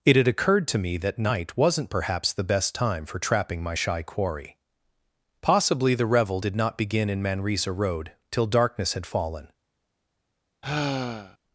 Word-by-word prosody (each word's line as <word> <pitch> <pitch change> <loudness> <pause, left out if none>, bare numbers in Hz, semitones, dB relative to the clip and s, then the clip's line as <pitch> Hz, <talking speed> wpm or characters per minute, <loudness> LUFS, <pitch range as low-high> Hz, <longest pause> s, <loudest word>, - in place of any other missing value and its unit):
It 140 - +8
had 130 -1 +6
occurred 190 - +3
to 115 - +2
me 90 -2 -3
that 100 +6 -3
night 105 -6 -1
wasn't 155 +2 +2
perhaps - - 0
the 100 - -3
best 95 0 +1
time 100 -11 -2
for - - -8
trapping 85 - -1
my 85 0 -5
shy 85 0 -1
quarry. - - -5 0.8
Possibly 130 -1 +4
the 120 -1 +1
revel 110 -5 +3
did 100 +1 -3
not 110 0 -1
begin 110 -1 0
in 100 0 -2
Manresa 95 -1 -1
Road 90 -4 -3 0.2
till 120 - +1
darkness 120 -4 +2
had 90 -1 -7
fallen. 80 -2 -5
100 Hz, 155 wpm, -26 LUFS, 90-120 Hz, 0.8 s, It